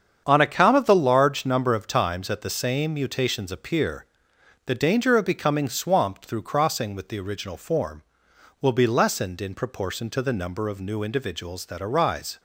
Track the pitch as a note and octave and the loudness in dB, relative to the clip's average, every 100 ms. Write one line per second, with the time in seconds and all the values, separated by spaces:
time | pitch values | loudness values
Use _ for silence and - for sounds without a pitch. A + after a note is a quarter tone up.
0 | _ _ - C#3+ D3 - F#3 C#4 A#3+ G3 | _ _ 2 4 4 6 6 6 6 6
1 | C3 B2+ C#3+ C#3 C3+ C3 B2+ A2 - C3 | 6 6 4 2 0 0 2 0 0 0
2 | F2+ F2+ F#2+ G#2 F#2+ - B2 C3 D#3 D3 | 0 -2 -6 -6 -4 -4 -2 -2 -2 -4
3 | B2+ - B2+ - F#2+ - - E3 G2+ C#2+ | -4 -2 -2 -2 -6 -10 -4 -2 -2 -4
4 | - _ _ _ _ _ - B2+ D3 A#3 | -16 _ _ _ _ _ -6 0 2 2
5 | B3+ A#3 F#3+ - D3+ D3 C#3+ - - F3+ | 4 2 2 0 0 0 -2 -4 0 2
6 | G2+ F#2+ - A2+ - C#3+ D#3 - A2 G2 | 2 -4 -8 -8 -2 0 0 0 -6 -6
7 | - G#2+ F#2+ G2+ G2 E2+ - D#3+ E2 D#2 | -8 -8 -6 -8 -8 -12 -4 -2 -2 -8
8 | _ _ _ _ - _ C#3 A#2+ A#2+ C3 | _ _ _ _ -20 _ 0 4 2 4
9 | G#3 - G2 F2 F#2+ G2 A#2+ - F#2 - | 2 0 -6 -4 -8 -6 -8 -4 -6 -4
10 | A2+ - B2+ A2 F2 F2+ G#2+ G2 F#2+ G#2+ | -4 -4 -2 -2 -4 -4 -4 -4 -6 -4
11 | G#2 A2 G2+ D#2+ F2 F#2 - F2 G2 D3+ | -2 -4 -4 -8 -10 -10 -10 -8 -4 0
12 | D3+ D#2 - - | 0 -2 -10 -12